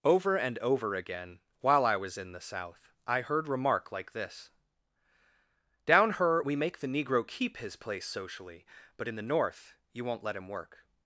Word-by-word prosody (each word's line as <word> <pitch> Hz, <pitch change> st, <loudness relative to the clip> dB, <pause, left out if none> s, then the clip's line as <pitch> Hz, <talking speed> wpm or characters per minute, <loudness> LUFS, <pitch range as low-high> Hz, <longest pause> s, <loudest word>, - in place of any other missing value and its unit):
Over 190 Hz, +2 st, +5 dB
and 130 Hz, -10 st, 0 dB
over 125 Hz, -1 st, +1 dB
again, 90 Hz, -1 st, -8 dB, 0.2 s
while 140 Hz, +1 st, +6 dB
I -, -, +5 dB
was 95 Hz, -1 st, -5 dB
in 90 Hz, -, -9 dB
the 90 Hz, 0 st, -13 dB
South, 90 Hz, -2 st, -9 dB
I 120 Hz, +1 st, +2 dB
heard 150 Hz, +4 st, -1 dB
remark 135 Hz, 0 st, +1 dB
like -, -, -8 dB
this: -, -, -8 dB, 1.4 s
"Down 220 Hz, +1 st, +9 dB
her 165 Hz, -3 st, +4 dB
we 145 Hz, -2 st, 0 dB
make 155 Hz, +4 st, -1 dB
the 140 Hz, -, -5 dB
Negro 130 Hz, -4 st, +1 dB
keep 250 Hz, -3 st, -3 dB
his -, -, -8 dB
place -, -, -7 dB
socially, 90 Hz, -2 st, -9 dB, 0.3 s
but -, -, -5 dB
in 115 Hz, -, -5 dB
the 105 Hz, -, -7 dB
North -, -, -1 dB, 0.2 s
you 120 Hz, +1 st, -8 dB
won't 120 Hz, -2 st, -4 dB
let 105 Hz, -1 st, -4 dB
him 95 Hz, 0 st, -10 dB
work." 100 Hz, -, -11 dB
125 Hz, 185 wpm, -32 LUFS, 95-150 Hz, 1.4 s, Down